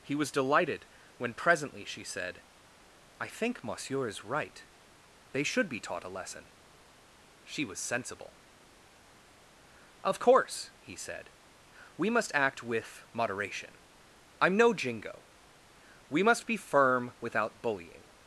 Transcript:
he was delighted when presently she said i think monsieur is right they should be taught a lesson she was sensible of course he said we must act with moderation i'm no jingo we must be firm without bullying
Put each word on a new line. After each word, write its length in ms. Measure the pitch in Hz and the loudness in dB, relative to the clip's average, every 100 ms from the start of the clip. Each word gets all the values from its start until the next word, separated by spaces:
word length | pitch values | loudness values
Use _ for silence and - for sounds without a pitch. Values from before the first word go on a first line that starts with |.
he 140 | - | -4
was 160 | 143 147 | -2 0
delighted 540 | 143 135 151 165 95 - - - - | 0 4 4 2 -4 -10 -20 -20 -8
when 160 | 120 | -8
presently 520 | 113 175 170 139 101 | 0 2 2 0 -10
she 180 | 95 - | -12 -12
said 380 | 98 98 90 87 - - - - - - - - | -10 -8 -8 -10 -20 -20 -20 -20 -20 -20 -20 -10
i 80 | 113 | -10
think 360 | - 233 240 | -2 -4 -2
monsieur 440 | 113 90 - 135 123 | -6 -8 -4 -2 -2
is 160 | 98 | -6
right 420 | 101 147 98 - - - - - - - - | -4 -4 -4 -10 -20 -20 -20 -20 -20 -20 -6
they 120 | 131 | -2
should 260 | 147 247 202 | 0 0 0
be 100 | 107 | -4
taught 240 | - 87 | -8 -8
a 60 | 92 | -8
lesson 400 | 95 87 76 - - - - - - - - - - | -10 -10 -14 -16 -20 -20 -20 -20 -20 -20 -20 -20 -20
she 200 | - - | -10 -6
was 160 | 120 90 | -4 -4
sensible 600 | - 123 120 - - - - - - - - - - - - - - - - - - - | -4 -4 -6 -14 -16 -18 -20 -20 -20 -20 -20 -20 -20 -20 -20 -20 -20 -20 -20 -20 -20 -6
of 160 | - - | -4 4
course 520 | - 254 - - - - | 8 8 6 -6 -12 -16
he 160 | - 87 | -16 -12
said 340 | - 85 - - - - - - - | -10 -10 -14 -20 -20 -20 -20 -20 -18
we 140 | - 190 | -2 2
must 260 | 233 - | 2 2
act 280 | 147 135 - | 0 0 0
with 420 | 117 113 - - - | -4 -4 -4 -18 -10
moderation 640 | 113 113 98 98 - - - - - - - - - | -2 0 0 -4 -6 -12 -20 -20 -20 -20 -20 -20 2
i'm 160 | 156 196 | 4 6
no 160 | 233 | 6
jingo 540 | 170 127 113 - - - - - - - - - - - | 4 -4 -6 -10 -14 -20 -20 -20 -20 -20 -20 -20 -20 -2
we 120 | 147 | 4
must 240 | 208 233 | 4 4
be 120 | - 147 | 0 -6
firm 580 | - 143 135 127 123 - | 4 6 6 4 -2 -8
without 400 | 117 113 110 - | -4 0 -2 -2
bullying 480 | 120 101 82 - - - | -4 -4 -8 -20 -20 -20